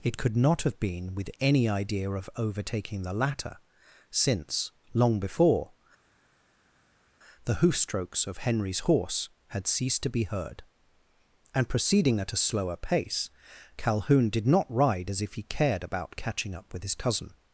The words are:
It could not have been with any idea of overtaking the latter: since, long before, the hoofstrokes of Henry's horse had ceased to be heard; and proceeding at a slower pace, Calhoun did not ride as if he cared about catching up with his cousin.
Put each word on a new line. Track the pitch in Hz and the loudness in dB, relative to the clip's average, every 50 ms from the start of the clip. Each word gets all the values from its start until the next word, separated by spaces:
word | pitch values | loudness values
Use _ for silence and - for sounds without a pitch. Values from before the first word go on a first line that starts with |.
| - | -2
It | 123 - | -2 -2
could | - - 120 107 | 0 -2 0 2
not | 120 123 147 165 - - | 4 4 4 4 4 0
have | 139 - - | -2 -2 -2
been | 113 98 87 87 90 90 92 | -4 -4 -4 -6 -8 -6 -6
with | 98 92 - - _ | -6 -8 -8 -6 _
any | 135 139 147 139 120 110 | 2 2 4 4 4 2
idea | 104 98 101 101 104 98 95 98 | 0 0 -2 -2 -4 -4 -2 -2
of | 98 95 92 - - | -4 -6 -6 -8 -6
overtaking | - 113 107 95 107 101 - - 107 98 - 107 98 92 | -4 -4 -2 -2 -4 -6 -4 -6 -6 -6 -6 -8 -6 -6
the | 90 95 | -6 -2
latter: | 107 127 143 139 - - - - - _ _ _ _ _ - - - _ _ | -2 -2 -2 -2 -6 -8 -10 -12 -14 _ _ _ _ _ -20 -20 -20 _ _
since, | - - - 143 117 87 - - - - - - _ _ _ - - | 0 2 2 2 2 -2 -2 -2 -2 -2 -2 -4 _ _ _ -4 2
long | 117 123 120 113 101 | 2 4 4 2 0
before, | 95 95 - - 170 170 117 80 71 - - _ _ _ - _ _ _ _ _ _ _ _ _ _ _ _ _ _ _ _ _ _ _ _ _ _ _ _ _ - - - _ | -2 -4 2 4 6 6 6 2 -2 -6 -16 _ _ _ -20 _ _ _ _ _ _ _ _ _ _ _ _ _ _ _ _ _ _ _ _ _ _ _ _ _ -20 -20 -20 _
the | - - 110 | -2 -2 2
hoofstrokes | - 165 180 147 - - - - 98 92 - - - - | 4 4 4 4 2 0 0 -2 -6 -6 -2 -2 -2 -2
of | 101 95 - | -2 -6 -4
Henry's | - 123 117 110 101 95 92 - - | -2 0 0 0 -2 0 -2 0 2
horse | - 165 117 90 - - - - - _ _ _ | 4 2 2 2 0 -2 -2 -2 -4 _ _ _
had | _ - 101 95 | _ -8 -2 0
ceased | - - - 127 127 - - | 0 0 2 2 0 0 0
to | - 131 | 0 -2
be | 117 120 | -2 -2
heard; | 110 - 110 95 82 - - - - _ _ _ _ _ _ _ _ _ _ _ _ _ _ _ _ _ | -2 -2 -4 -6 -6 -8 -10 -16 -18 _ _ _ _ _ _ _ _ _ _ _ _ _ _ _ _ _
and | - 135 123 - | -2 -2 0 0
proceeding | - 117 - - 202 208 170 139 117 104 | 2 2 4 4 4 4 4 4 2 0
at | 95 - | -2 -2
a | - - | 0 0
slower | - - - 104 95 90 85 | 0 2 0 0 -2 -2 -4
pace, | - - - 180 156 95 - - - - - _ - - - - - - - - | -6 -2 0 0 0 0 -2 -6 -6 -6 -8 _ -20 -20 -20 -20 -20 -20 -18 -12
Calhoun | - - 117 107 107 95 - 143 139 120 107 | -2 0 0 0 0 2 4 4 4 4 2
did | 98 113 101 | 0 0 4
not | 123 156 190 - - | 4 4 4 2 0
ride | 120 117 143 135 101 90 90 92 | 0 2 2 2 2 -2 -4 -4
as | 101 95 | -2 -2
if | 104 - - | -2 -4 -6
he | - | -12
cared | 104 _ - - 151 139 107 87 | -10 _ -2 0 2 0 0 -2
about | 90 82 - 92 80 - - | -4 -6 -6 -6 -6 -8 -10
catching | - - 120 - - - 104 92 | -8 -8 -6 -6 -6 -6 -6 -8
up | 82 - _ | -10 -12 _
with | - 87 | -10 -8
his | 87 98 - | -2 -2 -4
cousin. | - - 127 113 - - 104 - _ _ _ | -2 0 0 0 0 -2 -6 -18 _ _ _